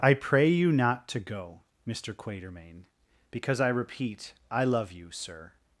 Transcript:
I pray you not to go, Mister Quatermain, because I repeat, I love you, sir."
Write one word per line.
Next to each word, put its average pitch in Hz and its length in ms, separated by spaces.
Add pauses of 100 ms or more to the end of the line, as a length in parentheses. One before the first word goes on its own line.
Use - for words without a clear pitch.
I 135 120
pray 143 340
you 175 220
not 123 380
to 123 100
go, 92 400 (260)
Mister 113 260
Quatermain, 90 760 (440)
because 123 320
I 131 60
repeat, 123 680 (160)
I 120 140
love 117 280
you, 87 200
sir." 82 400 (300)